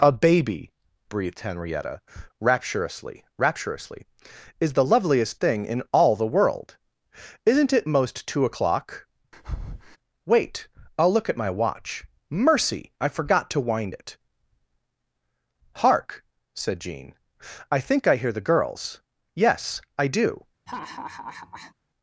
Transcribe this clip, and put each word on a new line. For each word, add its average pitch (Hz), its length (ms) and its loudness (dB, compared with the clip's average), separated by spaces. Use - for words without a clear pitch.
"A 147 80 8
baby," 135 600 2
breathed 95 320 -6
Henrietta, 82 600 -6
rapturously 110 840 -2
rapturously, - 720 -4
"is 156 140 0
the 135 100 4
loveliest 147 560 2
thing 113 280 0
in 120 240 -4
all 143 240 6
the 104 100 0
world. 151 500 0
Isn't 269 260 4
it 254 140 2
most 139 400 0
two - 180 0
o'clock? - 640 -2
Wait, - 400 0
I'll 175 120 4
look 208 160 0
at - 140 -4
my 104 80 -2
watch - 560 -4
Mercy! 220 720 0
I 143 80 -2
forgot 160 400 0
to 151 120 -2
wind 110 340 -2
it!" - 240 -16
"Hark!" - 480 2
said 95 280 -4
Jean, 69 340 -10
"I 143 80 2
think 269 300 2
I 139 80 6
hear 120 160 -2
the 104 180 -4
girls. - 500 0
Yes, - 440 0
I 143 120 0
do." 202 380 -2